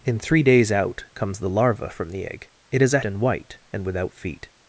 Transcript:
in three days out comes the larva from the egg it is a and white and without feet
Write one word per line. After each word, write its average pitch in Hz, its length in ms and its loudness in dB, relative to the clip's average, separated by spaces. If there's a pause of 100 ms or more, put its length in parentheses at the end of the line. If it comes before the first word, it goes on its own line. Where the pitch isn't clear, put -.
in 117 140 0
three 160 240 2
days 127 300 6
out 95 420 -2
comes 98 260 -6
the 95 100 -4
larva 110 400 0
from 82 200 -8
the 92 160 -8
egg - 260 -12 (220)
it 131 100 2
is 135 120 4
a 135 120 2
and 98 140 -4
white 110 400 -2 (140)
and 98 140 -6
without 92 260 -4
feet - 380 -10 (180)